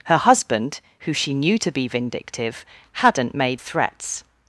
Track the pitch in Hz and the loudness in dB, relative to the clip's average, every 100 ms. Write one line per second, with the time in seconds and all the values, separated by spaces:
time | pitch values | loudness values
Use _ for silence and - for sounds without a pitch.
0 | - 160 - 247 - 113 127 - _ _ | 2 4 6 4 4 -2 -2 -8 _ _
1 | - 147 - 139 156 220 175 139 127 120 | -6 -4 -2 0 0 0 0 -2 -2 -2
2 | 123 - - - 117 - - - - - | -4 -8 -10 -6 -6 -6 -20 -20 -14 2
3 | 254 - 120 139 127 127 - 165 117 - | 2 4 -2 0 -2 -2 -4 -2 -2 -4
4 | - - _ _ | -10 -10 _ _